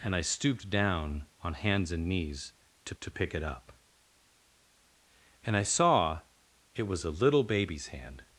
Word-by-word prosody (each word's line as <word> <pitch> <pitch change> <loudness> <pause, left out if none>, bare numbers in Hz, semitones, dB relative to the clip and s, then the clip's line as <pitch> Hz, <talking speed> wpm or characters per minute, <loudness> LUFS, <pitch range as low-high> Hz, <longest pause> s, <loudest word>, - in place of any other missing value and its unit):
And 100 -4 -1
I 90 - +1
stooped 105 - 0
down 85 -8 0 0.2
on 85 - -5
hands 100 -1 0
and 85 0 -3
knees 80 -6 -4 0.3
to - - -8
to - - -9
pick - - -4
it 80 - -3
up. 70 -5 -9 1.7
And 105 - +1
I 100 - +3
saw 100 - +5 0.6
it - - -2
was 95 -4 -4
a 80 - -3
little 140 - +5
baby's 100 - -1
hand." - - -15
90 Hz, 155 wpm, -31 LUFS, 80-100 Hz, 1.7 s, saw